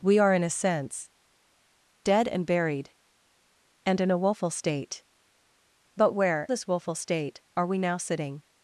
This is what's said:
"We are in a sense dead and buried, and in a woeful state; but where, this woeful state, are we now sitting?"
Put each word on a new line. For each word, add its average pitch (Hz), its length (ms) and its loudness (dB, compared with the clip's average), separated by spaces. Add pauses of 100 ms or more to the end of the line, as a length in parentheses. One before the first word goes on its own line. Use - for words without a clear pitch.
"We 196 160 6
are 202 160 6
in 180 100 2
a 170 60 -2
sense 160 640 -4 (920)
dead 208 240 2
and 180 200 -4
buried, 160 420 0 (960)
and 185 160 2
in 185 80 2
a 180 80 4
woeful 190 320 0
state; - 540 -4 (920)
but 214 180 2
where, 180 360 0
this 247 180 -4
woeful 170 300 -4
state, 156 460 -4 (140)
are 175 120 0
we 190 100 -2
now 180 180 0
sitting?" 151 460 -6 (220)